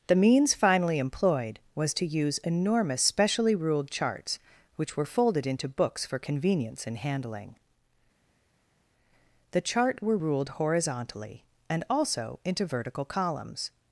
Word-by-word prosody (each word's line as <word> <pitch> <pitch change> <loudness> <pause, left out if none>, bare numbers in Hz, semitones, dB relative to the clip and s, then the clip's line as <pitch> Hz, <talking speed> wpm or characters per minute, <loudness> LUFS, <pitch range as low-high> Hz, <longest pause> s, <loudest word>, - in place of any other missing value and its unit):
The 180 - +6
means 255 +9 +7
finally 180 -6 +4
employed 130 - 0 0.2
was 150 -1 0
to 180 - 0
use 150 -3 0
enormous 175 - +1
specially 220 +2 +4
ruled 155 -5 -1
charts, - - -3 0.4
which 155 -2 -5
were 150 - 0
folded 185 - +1
into 135 +1 -3
books 135 - -1
for 130 - -5
convenience 145 - -2
in 110 - -6
handling. 120 -6 -6 2.0
The 180 - +1
chart 240 +6 +1
were 220 +1 +1
ruled 145 -7 -1
horizontally, 135 - -3 0.2
and 165 +1 -1
also 260 - -1
into 185 +2 -1
vertical 130 -2 -5
columns. 180 -1 -4
155 Hz, 130 wpm, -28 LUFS, 135-195 Hz, 2.0 s, means